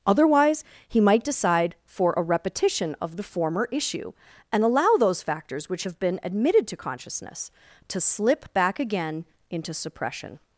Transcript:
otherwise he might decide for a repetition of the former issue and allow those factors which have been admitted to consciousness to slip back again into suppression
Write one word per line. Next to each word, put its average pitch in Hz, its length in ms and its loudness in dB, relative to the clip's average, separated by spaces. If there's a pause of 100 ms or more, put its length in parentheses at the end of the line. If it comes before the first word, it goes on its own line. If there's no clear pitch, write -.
otherwise 294 580 4 (240)
he - 120 0
might 214 240 6
decide 175 520 0 (100)
for 175 320 0
a 175 60 -2
repetition 175 760 -2
of 165 160 -8
the 202 60 -8
former 170 480 -2
issue - 420 -6 (380)
and 214 120 2
allow 285 340 4
those 208 240 2
factors 151 480 -8
which 185 160 -6
have 180 160 -8
been 185 240 -2
admitted 233 440 2
to 185 100 -10
consciousness - 760 -12 (380)
to 185 120 -6
slip - 520 -2
back 190 260 0
again 170 460 -4 (260)
into 165 240 -6
suppression - 640 -10 (180)